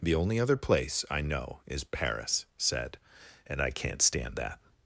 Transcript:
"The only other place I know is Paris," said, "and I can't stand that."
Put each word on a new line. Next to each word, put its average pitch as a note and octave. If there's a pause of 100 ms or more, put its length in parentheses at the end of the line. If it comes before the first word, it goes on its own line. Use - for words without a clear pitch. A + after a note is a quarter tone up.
"The E2
only G2
other B2+
place -
I D2
know D2
is -
Paris," - (120)
said, - (480)
"and C#2
I C2+
can't -
stand -
that." - (260)